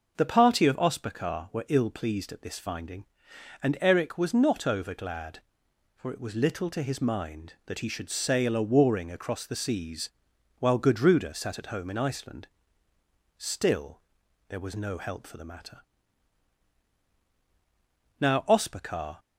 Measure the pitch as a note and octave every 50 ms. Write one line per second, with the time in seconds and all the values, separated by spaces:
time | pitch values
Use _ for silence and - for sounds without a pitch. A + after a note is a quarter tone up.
0 | _ _ _ - D#3 C#3 - A#3 A#3+ A#3+ A#3+ - D#3+ C#3+ C3 - - C#3+ - -
1 | - G#2+ - - - F2 E2 D#2+ E2 F#2+ - A2+ - - D#3 C3+ A#2+ A2 - -
2 | - A#2 G#2+ G2+ F#2 - - - - F2+ - - - G2 F2 E2 E2 E2+ F2+ F#2+
3 | G2+ _ _ _ _ _ - - - - - - - C#3+ C#3+ - - F#3 F#3 F3+
4 | D#3+ - - - F3 F3 - A#3 C4 D#4 - - - C3 A2 G2 F2 G2 F2+ -
5 | G2+ F2+ E2+ E2 D#2+ D#2+ - - _ _ _ _ _ _ _ _ _ _ _ _
6 | - C3 - - B2+ A2 G2+ A2+ B2 E3 D#3+ - F#3 F3 - E3+ C#3 C3+ C3+ -
7 | C3 A#2+ A2+ G2+ E2+ D#2 D#2 D#2 D#2+ E2 - _ _ - F#2+ - - A2 - -
8 | G#2 - - - - - C3 B2+ B2 A#2+ A2+ A2+ G#2+ G#2 A#2+ C#3 C#3+ B2+ A2 F#2+
9 | E2+ E2+ F2 - - - A#2 - - - B2 - - - A#2 F#2+ E2 D#2+ D#2+ E2+
10 | - - _ _ _ _ _ _ _ _ _ _ - B2 B2 A#2 - C#3 A#2+ G#2
11 | B2 F3+ F#3 C3+ F#2+ D2+ D2 - - G2+ - - - - A#2 G2 F2 F2+ G2 A2+
12 | C3 C#3 - - - - - C#2 - _ _ _ _ _ _ _ _ _ _ _
13 | _ _ _ _ _ _ _ _ - - - - - F#3 A#2 E2 C#2+ C#2+ D2+ _
14 | _ _ _ _ _ _ _ _ _ _ G2+ F#2+ F#2 G2 G2 G#2+ G#2 G#2 F#2+ E2+
15 | - G#2 F#2 - - - - E2+ D#2+ E2 E2+ - - - - - _ _ _ _
16 | _ _ _ _ _ _ _ _ _ _ _ _ _ _ _ _ _ _ _ _
17 | _ _ _ _ _ _ _ _ _ _ _ _ _ _ _ _ _ _ _ _
18 | _ _ _ _ C#3+ C#3 C3+ C3+ - - A3 G#3+ - - - F#2 - - - E2+
19 | D#2 D2+ D#2+ - _ _ _